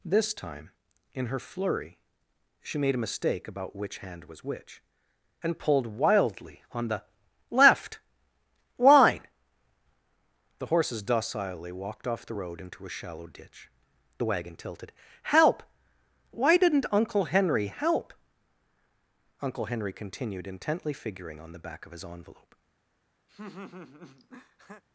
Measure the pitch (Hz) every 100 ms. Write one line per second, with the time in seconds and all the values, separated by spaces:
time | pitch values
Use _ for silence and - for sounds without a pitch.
0 | 165 208 208 - 87 73 80 _ _ _
1 | _ 131 120 127 - - 190 101 78 -
2 | _ _ _ _ _ _ - 147 139 127
3 | 113 - 160 95 - 98 95 98 101 -
4 | 95 87 78 80 135 120 - - _ _
5 | _ _ _ _ 165 165 - 143 117 107
6 | 156 208 127 - 82 73 _ 120 117 107
7 | _ _ _ _ _ 240 277 175 - -
8 | _ _ _ _ _ _ _ - 247 294
9 | 202 95 - _ _ _ _ _ _ _
10 | _ _ _ _ _ _ 131 170 156 113
11 | 101 117 - 110 98 87 87 92 98 -
12 | 127 113 - 107 90 85 92 - 92 -
13 | 95 82 85 82 76 - - _ _ _
14 | _ _ 113 92 85 82 101 87 - _
15 | - - - 311 302 - - _ _ _
16 | _ _ _ - 269 339 359 294 - 208
17 | 220 202 165 175 185 123 101 - 311 330
18 | - - _ _ _ _ _ _ _ _
19 | _ _ _ _ 135 123 104 113 101 -
20 | 101 - 120 95 90 95 - 170 156 143
21 | 113 92 85 78 82 85 82 80 82 82
22 | 85 87 85 - _ _ _ _ _ _
23 | _ _ _ - 208 175 190 185 143 147
24 | 151 135 117 254 _ _ - 202 _